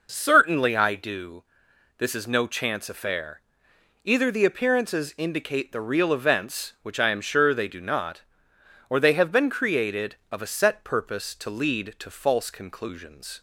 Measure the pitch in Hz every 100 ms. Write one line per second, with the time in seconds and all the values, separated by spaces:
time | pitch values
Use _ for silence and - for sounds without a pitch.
0 | - - - 302 - 156 127 110 104 101
1 | 110 98 90 85 _ _ _ _ _ _
2 | 120 117 113 120 120 - 120 107 - 101
3 | 101 90 76 76 _ _ _ _ _ _
4 | 190 247 254 214 190 - 254 254 226 165
5 | 143 - 165 160 - 139 - 117 110 147
6 | 175 139 143 113 107 - - _ - -
7 | 113 104 - 147 147 123 101 92 90 139
8 | 85 80 _ _ _ _ _ - _ 135
9 | 151 151 170 220 277 - 233 143 107 101
10 | 104 - _ 104 107 - 208 - - 117
11 | - 101 - - - 107 147 113 95 -
12 | 101 - 143 120 - - 95 - 113 87
13 | 80 73 - -